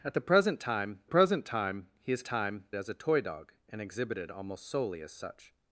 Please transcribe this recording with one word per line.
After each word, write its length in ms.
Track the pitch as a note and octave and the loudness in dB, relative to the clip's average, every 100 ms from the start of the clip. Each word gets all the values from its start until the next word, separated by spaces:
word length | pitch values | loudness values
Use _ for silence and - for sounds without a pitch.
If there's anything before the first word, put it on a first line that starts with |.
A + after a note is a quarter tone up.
At 120 | D3 | 0
the 60 | C3 | -2
present 380 | - F#3+ G3+ C#3+ | 6 6 6 0
time 420 | - A2 G2+ G2 | -2 -2 -2 -8
present 400 | _ E3 F#3 F#3 | _ 6 6 4
time 440 | - A2+ G2 G2 F#2+ _ | 0 -2 -2 -4 -10 _
he 120 | - | -4
is 100 | B2+ | -4
time 420 | - A#2+ G2+ G2+ - G2+ | -2 -2 -2 -4 -8 -8
as 120 | G2 | -8
a 60 | |
toy 260 | G#2 - D#3 | -6 2 2
dog 320 | F#2+ D#2 D#2 _ _ | 0 -8 -14 _ _
and 140 | A2 | -10
exhibited 480 | G2+ A2 A#2+ G#2 E2+ | -8 -4 -4 -4 -6
almost 380 | F2+ G2 F#2+ - | -8 -8 -10 -6
solely 340 | C#3 A#2 E2+ | -2 -2 -4
as 100 | D#2 | -10
such. 420 | - F#2+ - - _ _ | -10 -12 -12 -20 _ _